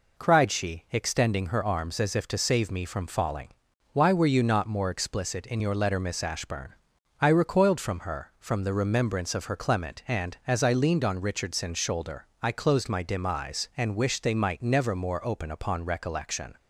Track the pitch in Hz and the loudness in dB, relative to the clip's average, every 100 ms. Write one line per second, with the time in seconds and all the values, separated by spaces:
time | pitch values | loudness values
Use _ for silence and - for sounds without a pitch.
0 | _ _ - 165 117 - 87 82 _ 120 | _ _ 6 6 6 0 -4 -8 _ -4
1 | - - 117 98 90 117 101 85 82 - | 0 2 2 2 0 0 0 -2 -2 -2
2 | 104 107 - 101 - 120 107 92 90 104 | 0 -2 -2 -4 2 2 2 -4 -4 -4
3 | 87 - 82 73 62 _ _ _ _ 139 | -2 -2 -2 -4 -12 _ _ _ _ 2
4 | 165 185 160 131 117 107 104 104 95 90 | 4 6 4 4 4 2 2 -2 -2 -2
5 | - 107 90 92 - 117 104 101 101 95 | -4 -4 -4 -6 -4 -2 0 2 2 0
6 | 92 85 82 78 - 71 - - _ _ | -2 -4 -4 -6 -8 -10 -10 -18 _ _
7 | _ _ 147 165 170 185 196 175 - 90 | _ _ 4 6 4 4 4 4 -2 -6
8 | - 73 - _ - 104 95 98 101 117 | -6 -8 -10 _ -4 -2 0 0 2 2
9 | 120 92 87 - - 98 - 110 78 - | 2 -2 -2 -4 -4 -4 0 0 -2 -12
10 | - 113 90 - - 120 127 127 147 170 | -4 -2 -4 -6 -2 2 2 4 4 2
11 | 120 92 101 - 95 - 90 80 - 87 | 0 0 -4 -4 -6 -6 -6 -4 -2 -2
12 | 80 78 - _ 117 - 156 139 - 95 | -4 -10 -14 _ -4 0 2 2 2 -4
13 | 87 98 92 80 - - - - 117 101 | -2 -2 -2 -4 -6 -8 -8 -4 -2 0
14 | 127 - 127 113 101 87 120 131 120 92 | -2 0 -2 0 0 0 0 2 2 -2
15 | 90 87 120 107 78 76 - 85 85 85 | -2 -2 -4 -6 -6 -6 -4 -2 -2 -4
16 | 87 78 - - 67 - | -4 -6 -6 -8 -8 -16